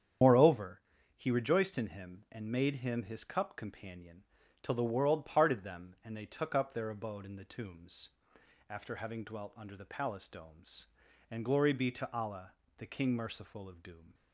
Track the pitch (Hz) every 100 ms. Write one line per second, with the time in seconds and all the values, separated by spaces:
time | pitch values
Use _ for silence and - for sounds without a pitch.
0 | _ _ 131 123 156 135 95 90 _ _
1 | _ _ 131 120 117 180 185 - 104 95
2 | 90 90 107 113 107 123 139 139 123 120
3 | 101 82 - - 202 - 107 - 98 90
4 | 85 85 _ _ _ _ - 120 120 117
5 | 143 156 - 156 160 117 95 87 90 -
6 | 113 107 104 - 156 139 135 120 110 104
7 | 110 104 98 98 95 - 104 85 87 -
8 | - _ _ - _ _ _ 104 - 110
9 | 110 113 104 110 101 - 104 98 98 -
10 | 139 98 - 92 80 78 - - - _
11 | _ _ _ 113 113 143 147 127 127 120
12 | 127 120 110 98 92 _ _ - 110 -
13 | 131 120 113 - 113 107 98 87 90 82
14 | 82 - _